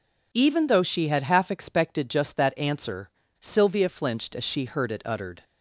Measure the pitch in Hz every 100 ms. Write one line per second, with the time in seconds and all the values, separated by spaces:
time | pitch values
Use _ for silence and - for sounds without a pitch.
0 | _ _ _ 226 285 311 311 202 180 -
1 | 156 147 135 180 185 202 - 170 160 -
2 | 127 147 143 - 135 - 147 147 - 92
3 | 101 _ _ _ - 214 202 202 180 -
4 | 139 113 - - - 151 123 143 123 107
5 | - 110 95 87 _ _